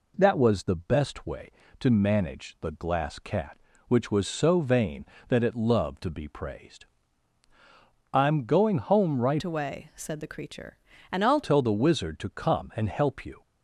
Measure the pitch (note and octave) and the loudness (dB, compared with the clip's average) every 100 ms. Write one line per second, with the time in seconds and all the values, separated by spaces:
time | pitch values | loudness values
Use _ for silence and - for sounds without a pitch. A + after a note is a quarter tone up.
0 | _ - G3 F#3 A#2+ G2+ - F2 - B2+ | _ 2 2 6 4 4 0 -4 0 0
1 | C#3 - - C#2 - _ - - C3+ A2 | 0 -8 -10 -10 -12 _ -20 -2 2 4
2 | G2+ G#2+ E2 C2+ - _ D#2+ D2+ E2+ E2+ | 4 2 0 -8 -16 _ -10 -6 -4 -2
3 | D2+ - - G2+ D2+ - _ _ _ B2 | -4 -10 -6 -6 -6 -18 _ _ _ 0
4 | - G#2 F#2+ - D3+ F3+ C3+ B2 G2+ C#2 | 2 -2 -2 0 2 2 2 0 0 -6
5 | - - - B2 A#2 A#2+ A2+ A2+ D2+ D2+ | -16 -20 -2 0 0 0 0 0 0 -6
6 | F#2 D#2+ D2 - D2 A#1+ D2 - - _ | -10 -8 -12 -10 -12 -12 -20 -20 -20 _
7 | _ _ _ _ _ _ - - _ _ | _ _ _ _ _ _ -20 -20 _ _
8 | _ C3+ C#3+ D#3 A2+ D#3 A3 E3 - G#3 | _ 2 2 0 2 2 4 0 2 2
9 | F3+ C3+ A#2+ D3+ F3+ D#3 C#3+ - D#3 - | 4 2 0 0 -2 -4 -6 -8 -16 -14
10 | - D#3 D#3 - D3 - - _ _ - | -10 -8 -10 -12 -12 -14 -16 _ _ -20
11 | - F#3 G#3+ D4 - D3 A#2+ G#2 D3 D#3+ | -8 0 2 2 4 2 4 2 2 2
12 | E2 D#2 G2+ - - C3 - - G#2+ - | -2 -6 -10 -4 -2 -2 -2 -4 -4 0
13 | D3 - - - _ _ | -2 -2 -16 -16 _ _